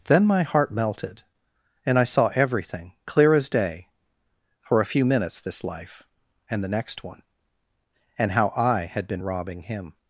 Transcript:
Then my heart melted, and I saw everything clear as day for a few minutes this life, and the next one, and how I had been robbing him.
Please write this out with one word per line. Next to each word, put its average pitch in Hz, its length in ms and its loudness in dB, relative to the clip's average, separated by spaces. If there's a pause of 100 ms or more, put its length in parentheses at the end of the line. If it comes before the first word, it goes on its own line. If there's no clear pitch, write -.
Then 175 200 6
my 196 180 2
heart 147 280 0
melted, 107 520 -4 (640)
and 127 120 4
I 123 60 6
saw 120 320 2
everything 104 580 -2 (120)
clear 151 280 4
as 143 160 2
day 90 380 -2 (720)
for - 220 2
a 104 40 0
few 135 200 0
minutes 120 360 0
this - 220 -6
life, 82 400 -12 (460)
and 107 140 -4
the 95 40 -4
next 104 360 -6
one, - 200 -16 (920)
and 104 160 0
how 104 220 2
I 117 300 0
had 92 240 -6
been 92 160 -6
robbing 92 420 -8
him. 95 320 -12 (140)